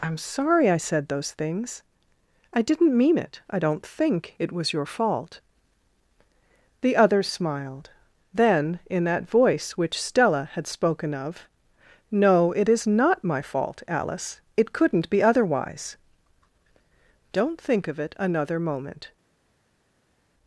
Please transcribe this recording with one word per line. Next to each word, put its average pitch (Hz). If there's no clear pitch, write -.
'I'm 160
sorry 294
I 170
said 151
those 143
things. 175
I 233
didn't 311
mean 285
it. -
I 185
don't 156
think 269
it 170
was 165
your 147
fault.' 202
The 254
other 202
smiled; 139
then 175
in 180
that 175
voice 220
which 170
Stella 160
had 151
spoken 160
of 143
'No, 190
it 202
is 226
not 240
my 151
fault, -
Alice. -
It 220
couldn't 185
be 202
otherwise.' 202
'Don't 285
think 214
of 151
it 151
another 165
moment. 143